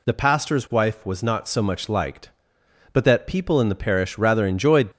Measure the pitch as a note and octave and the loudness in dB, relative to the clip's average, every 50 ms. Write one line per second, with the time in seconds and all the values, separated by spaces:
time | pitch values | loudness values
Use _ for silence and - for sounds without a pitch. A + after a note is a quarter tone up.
0 | _ - A2 - - C#3 D3 D3 - - D3+ C3+ A#2 - A#2+ A2+ G#2+ A2 G#2+ - | _ -4 -4 0 2 0 0 0 -2 -2 -2 -4 -2 0 0 2 2 0 -2 -6
1 | - G2 F#2+ F2+ A#2 A#2 A2+ G#2 - - - A#2+ G#2 G2 F2+ - - - G#2+ G2 | -6 -6 -6 -2 -2 -2 -2 -4 -6 -6 -4 -2 -2 -2 -2 -4 -6 -4 -4 -2
2 | D#2+ C#2 - - - - _ _ _ _ _ _ _ _ _ _ _ _ _ C3+ | -2 -4 -8 -14 -20 -20 _ _ _ _ _ _ _ _ _ _ _ _ _ 2
3 | A#2+ C3+ A#2+ A#2+ - - - F#3 F3+ - E3 C#3 A#2 G#2 G2 - - A2+ G2 F#2 | 4 4 4 4 0 -4 -6 -6 -2 0 0 2 2 0 -2 -4 -2 -2 0 0
4 | F#2 - - - G#2+ A2 A2+ A2 G#2 F#2+ F#2 F#2+ C3 D3 D#3 D3 A#2+ G2 _ | 0 -2 -2 0 0 2 2 2 0 0 -2 0 2 4 4 4 2 0 _